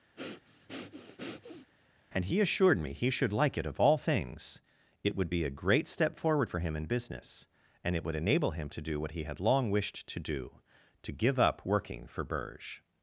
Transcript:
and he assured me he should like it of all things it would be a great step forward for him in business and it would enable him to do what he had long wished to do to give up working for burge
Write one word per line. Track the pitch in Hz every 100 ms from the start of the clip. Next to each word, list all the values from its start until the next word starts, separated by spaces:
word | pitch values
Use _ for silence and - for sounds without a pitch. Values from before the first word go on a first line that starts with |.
| _ - - - _ _ - - - - - - - - 480 - - _ _ _ _
and | 95 92
he | 185
assured | 202 - 190 87
me | 73
he | 71 123
should | - 113
like | 104 143 -
it | 76
of | 71
all | 120 151
things | - 135 64 - - - _ _ _ _
it | 101 95
would | 85
be | 87
a | 73
great | 67 87 123 -
step | - 156 -
forward | 160 151 117
for | 87
him | 85
in | 78 78
business | 120 - 64 - - - _ _ _
and | 87
it | 87
would | 85 76
enable | 85 160 143
him | 78 73
to | -
do | 80 76
what | 76
he | 80
had | 78 78
long | 101 135 117
wished | 101 - - -
to | -
do | 80 71 62 - _ - _ _
to | -
give | 71 117 127
up | 95 -
working | - 101 - 58 58
for | -
burge | 73 76 55 - - - _ _